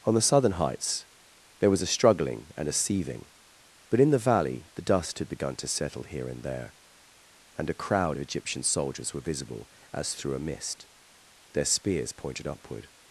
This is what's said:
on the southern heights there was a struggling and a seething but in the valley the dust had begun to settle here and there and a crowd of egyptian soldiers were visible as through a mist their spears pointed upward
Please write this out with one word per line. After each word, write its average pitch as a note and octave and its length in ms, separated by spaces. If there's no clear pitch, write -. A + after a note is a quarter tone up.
on A2 120
the A2+ 60
southern B2+ 320
heights - 520
there G#2 100
was F#2+ 140
a F2+ 100
struggling D2+ 540
and D2+ 100
a D2 40
seething D2+ 580
but A2+ 80
in C#3+ 100
the C#3+ 80
valley F#2 560
the - 80
dust F2+ 380
had C#2+ 100
begun C2+ 280
to - 100
settle C#2+ 360
here B1+ 240
and B1 140
there B1 320
and D#2 100
a D#2+ 60
crowd F2 420
of C#2 80
egyptian - 400
soldiers - 500
were C#2+ 80
visible C2 480
as - 220
through C2+ 220
a C#2+ 80
mist - 420
their C#2+ 120
spears - 480
pointed - 340
upward - 440